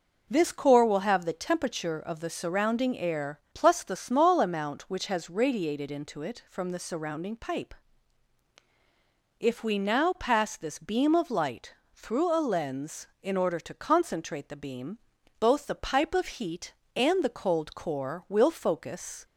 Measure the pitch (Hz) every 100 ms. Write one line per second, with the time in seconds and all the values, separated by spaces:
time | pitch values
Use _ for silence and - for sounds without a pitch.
0 | _ _ _ 254 339 - 285 240 233 196
1 | 208 190 170 160 - 330 - - 170 156
2 | - 160 165 - 170 190 214 233 262 -
3 | 175 156 143 151 _ - 311 349 - 185
4 | - 254 339 349 190 165 147 143 - 185
5 | - 196 - 180 269 233 160 143 143 143
6 | 143 151 165 240 _ - 180 180 - 165
7 | 156 151 185 226 - 339 - - _ _
8 | _ _ _ _ _ _ _ _ _ _
9 | _ _ _ _ 226 226 226 202 196 240
10 | 330 370 - 220 214 - 156 - 160 220
11 | 294 339 330 202 147 113 - _ _ _
12 | - 233 349 330 285 180 143 131 151 -
13 | - _ 190 190 185 170 - - - 320
14 | - 165 - 147 - 147 143 127 131 226
15 | _ _ _ _ 226 285 - 180 - 262
16 | 311 370 - - 190 165 - _ _ -
17 | 269 381 269 - 202 165 151 - - 143
18 | 131 170 - 202 285 320 214 - 123 165
19 | - - -